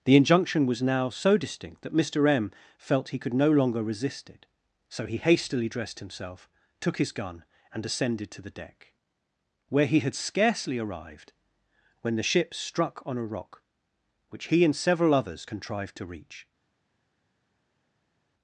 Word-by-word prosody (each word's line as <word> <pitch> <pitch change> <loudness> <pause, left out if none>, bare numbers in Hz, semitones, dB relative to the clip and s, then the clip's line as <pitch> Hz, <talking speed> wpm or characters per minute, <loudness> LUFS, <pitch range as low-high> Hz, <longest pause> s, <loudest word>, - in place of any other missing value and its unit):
The 130 - +8
injunction 160 +1 +6
was 125 -1 -1
now 130 0 +1
so 195 +9 +4
distinct - - -10
that - - -10
Mister 150 -2 +2
M, 120 -10 +2 0.3
felt 135 -1 -1
he 130 - -6
could 120 - -5
no 145 +4 +5
longer 125 -6 +3
resist 110 +5 -6
it; - - -28 0.4
so - - -7
he 110 +1 -5
hastily 140 -6 +2
dressed 115 -2 -7
himself, 90 -2 -13 0.3
took - - -2
his - - 0
gun, 85 -3 -10 0.3
and 110 -1 -8
ascended 115 -2 -3
to - - -14
the - - -13
deck, - - -17 0.7
where 145 +3 +4
he 155 +2 +4
had 135 -2 -3
scarcely 200 - 0
arrived, 85 -8 -10 0.7
when 115 0 -2
the 110 - -2
ship 175 -2 +1
struck 170 -2 -4
on 130 -3 -5
a 115 - -4
rock, 110 -1 -11 0.7
which - - -11
he 170 +2 +5
and 150 -4 +3
several 170 -3 +3
others 95 - -1
contrived 100 -2 -9
to 105 - -9
reach. 85 -4 -16
130 Hz, 160 wpm, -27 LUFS, 110-150 Hz, 0.7 s, The